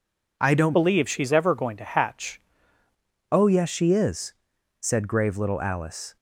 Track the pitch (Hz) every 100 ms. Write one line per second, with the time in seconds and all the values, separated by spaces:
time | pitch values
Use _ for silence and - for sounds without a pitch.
0 | _ _ _ _ 131 147 160 165 170 196
1 | 131 - 131 156 175 139 123 104 110 160
2 | 117 - - - _ _ _ _ _ _
3 | _ _ _ 180 208 185 170 - 170 196
4 | 160 85 - _ _ _ _ _ - 117
5 | 101 113 107 98 101 95 95 92 80 -
6 | - _